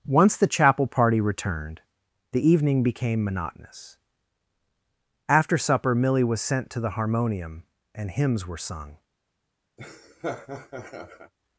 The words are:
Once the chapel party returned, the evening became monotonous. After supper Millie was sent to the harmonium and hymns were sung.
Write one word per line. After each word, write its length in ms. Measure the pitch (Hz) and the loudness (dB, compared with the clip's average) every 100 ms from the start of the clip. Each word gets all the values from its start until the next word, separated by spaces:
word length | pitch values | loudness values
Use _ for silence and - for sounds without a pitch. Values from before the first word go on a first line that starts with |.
Once 320 | - 139 196 | 2 4 4
the 120 | - 196 | 4 0
chapel 400 | - 143 135 131 | 4 4 4 -2
party 340 | - 117 113 | 2 4 4
returned, 580 | 104 98 101 80 76 80 _ _ _ _ _ | 0 -2 -4 -4 -6 -12 _ _ _ _ _
the 180 | 127 147 | 2 4
evening 320 | 170 147 135 | 4 4 2
became 420 | 120 - 120 113 | 0 0 -2 0
monotonous. 760 | 101 95 80 - - - - _ _ _ _ _ _ _ _ _ _ _ _ _ - | -2 -2 -6 -10 -20 -20 -20 _ _ _ _ _ _ _ _ _ _ _ _ _ 2
After 300 | 147 156 160 | 2 4 -2
supper 340 | - 131 131 | 0 0 2
Millie 300 | 120 131 131 | 2 2 2
was 180 | 120 113 | 0 -2
sent 300 | - 131 - | -2 -4 -4
to 80 | 123 | -6
the 120 | 110 | -6
harmonium 720 | 104 110 113 117 98 82 80 - _ _ | -4 -2 0 -2 -4 -8 -14 -18 _ _
and 160 | - 101 | -10 -8
hymns 380 | 87 143 113 90 | -2 0 -2 -4
were 100 | 82 | -10
sung. 400 | - 82 73 73 _ _ _ _ _ _ _ _ - - - _ 160 120 - 135 - 135 101 85 - - - _ _ | -10 -12 -12 -18 _ _ _ _ _ _ _ _ -20 -20 -20 _ -10 -10 -14 -16 -14 -18 -16 -18 -18 -20 -20 _ _